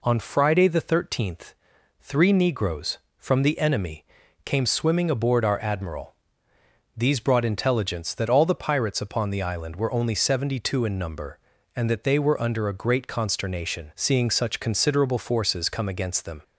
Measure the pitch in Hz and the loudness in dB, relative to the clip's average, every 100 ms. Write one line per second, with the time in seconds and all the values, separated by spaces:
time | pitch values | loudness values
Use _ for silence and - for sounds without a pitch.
0 | 123 117 - - 147 160 185 160 - 165 | 2 0 0 2 4 6 4 2 0 -2
1 | 175 - 101 85 - _ _ _ _ _ | 0 -4 -4 -6 -16 _ _ _ _ _
2 | - 139 185 196 180 139 98 78 - - | -4 2 4 6 2 2 -2 -2 -6 -8
3 | _ _ - 131 139 165 151 127 87 78 | _ _ 0 2 2 2 0 0 -2 -6
4 | _ _ _ _ - 139 127 - 160 170 | _ _ _ _ -2 0 0 0 2 2
5 | 175 123 117 123 107 101 107 101 95 76 | 0 0 2 4 2 0 -2 -2 -4 -6
6 | 67 _ _ _ _ _ _ _ _ - | -10 _ _ _ _ _ _ _ _ -2
7 | 123 135 - 123 117 104 135 120 98 87 | 0 2 2 2 2 0 0 0 0 -4
8 | 82 - 113 131 165 - - 147 110 - | -8 -4 2 4 4 0 -2 -2 -2 -4
9 | 110 117 104 98 90 87 82 82 110 120 | -4 -2 -2 -2 -2 -4 -8 -4 -2 0
10 | 117 104 - 131 135 131 - 135 110 98 | 0 0 0 0 -2 -4 -2 -2 0 -2
11 | 85 76 71 - _ _ _ - 117 113 | -4 -6 -10 -12 _ _ _ -4 -2 0
12 | 143 147 143 151 120 113 107 95 117 127 | 2 2 2 0 0 0 -2 -2 0 0
13 | - - 107 - 95 90 85 - 78 - | 0 -4 -2 -2 -4 -4 -4 -8 -10 -8
14 | - 135 120 - 117 - 127 104 - 143 | 0 2 2 0 -2 -2 -2 0 2 2
15 | 131 123 - 120 104 90 85 - 101 92 | 2 0 0 0 0 -2 -4 -4 -4 -2
16 | 92 - - 78 _ | -4 -4 -8 -12 _